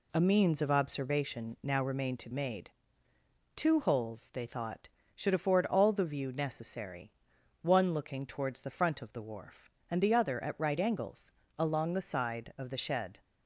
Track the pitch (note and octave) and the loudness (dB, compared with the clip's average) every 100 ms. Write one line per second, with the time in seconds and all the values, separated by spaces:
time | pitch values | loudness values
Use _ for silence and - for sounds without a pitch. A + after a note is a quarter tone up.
0 | _ E3 F3+ G#3 F#3 D#3 C#3+ C#3+ C#3 - | _ 4 6 6 6 4 4 2 2 -2
1 | C3 D3 C#3 A#2+ A2+ A#2 C#3 C3+ C3 C3+ | 0 0 0 -6 -8 -6 -2 0 0 0
2 | C3 B2 A#2+ C3 C3+ G#2 - _ _ _ | -2 -4 -6 -4 -4 -4 -10 _ _ _
3 | _ _ _ _ _ - D#4 D#4+ G3 C#3 | _ _ _ _ _ -2 2 4 4 2
4 | A2+ A2 - B2+ A#2 B2+ A2+ - - _ | 0 -8 -10 -8 -6 -4 -6 -8 -16 _
5 | _ - G3+ F#3 G3 F#3 - F#3 G#3 G3+ | _ -4 0 0 4 2 4 4 4 4
6 | E3+ D3 C3+ B2+ C#3 - - - G2 F2+ | -2 -2 -4 -2 -4 -4 -6 -6 -8 -10
7 | - _ _ _ _ _ E3 F#3 F#3 D#3+ | -16 _ _ _ _ _ 4 4 4 -2
8 | - C3+ C#3 - C3+ B2+ C3+ - F3 D3 | -4 -8 -8 -4 -4 -4 -12 0 0 0
9 | A2+ A#2+ G#2+ G#2 - - - _ _ F3 | -8 -10 -10 -12 -12 -20 -20 _ _ 0
10 | G3+ A#3 F#3 B2 D3 - D#3 D3 G#3+ F#3 | 2 2 2 -2 -4 -2 -2 0 0 -2
11 | G#2+ - - _ _ - D#3+ D#3 D#3+ F#3 | -4 -8 -12 _ _ -4 0 0 0 -2
12 | - C#3+ A#2+ A#2 A#2 - B2+ C3 - C3+ | -2 -2 -2 -4 -10 -10 -6 -6 -2 -2
13 | F#2 - _ _ | -4 -12 _ _